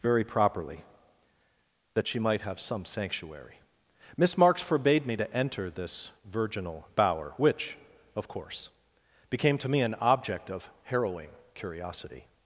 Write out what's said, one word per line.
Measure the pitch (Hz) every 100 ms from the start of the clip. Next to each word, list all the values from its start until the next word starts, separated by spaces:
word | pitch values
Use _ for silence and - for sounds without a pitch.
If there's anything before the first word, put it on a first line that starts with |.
Very | 120 120
properly, | 110 117 104 98 76 80 - - _ _ _ _ _ _ _ _ _
that | - -
she | 120
might | 113 107
have | 104 95
some | - 110
sanctuary, | 87 - 95 - 80 76 60 - _ _ _ _ - -
Miss | 175 -
Marks | 175 180
forbade | - 151 139 151
me | 135
to | 110 107
enter | 123 135 - 92
this | 87 87 - - _
virginal | 101 107 110 104 90 80 -
bower, | - 101 82 73 -
which, | 143 - - - - - _
of | - -
course, | - - - - _ _ _ _ _ _
became | 127 147 139
to | 131
me | 143
an | 117
object | 110 120 131 - 90 -
of | 95 - _
harrowing | - 123 110 87 76 - _
curiosity. | - 98 82 90 - - 64 - _